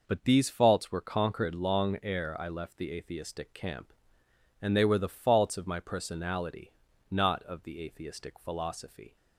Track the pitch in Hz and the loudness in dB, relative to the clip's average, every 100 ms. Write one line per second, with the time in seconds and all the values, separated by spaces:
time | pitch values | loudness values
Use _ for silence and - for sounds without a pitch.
0 | _ 95 - 131 131 - 117 101 - 90 | _ -2 4 4 2 6 6 6 2 -8
1 | - 107 107 - 90 85 92 98 98 98 | -2 0 0 0 -4 -2 0 2 2 -2
2 | 104 92 80 78 87 85 85 _ 85 85 | -4 -4 -4 -6 -8 -8 -10 _ -8 -8
3 | - 82 73 - - - 95 65 - _ | -8 -10 -10 -12 -14 -10 -8 -8 -14 _
4 | _ _ _ _ _ _ 101 101 107 104 | _ _ _ _ _ _ 2 4 6 4
5 | 95 - - 113 104 - 87 87 - 92 | 0 -2 4 6 4 -2 -6 -6 -6 -8
6 | - 82 87 92 85 - - _ _ _ | -6 -6 -4 -4 -4 -8 -18 _ _ _
7 | _ 95 98 80 - 87 - 76 78 - | _ 2 2 2 -8 -12 -10 -10 -10 -10
8 | 76 - 67 - - 85 82 - - - | -12 -10 -14 -12 -8 -6 -6 -8 -16 -18
9 | 53 _ _ | -20 _ _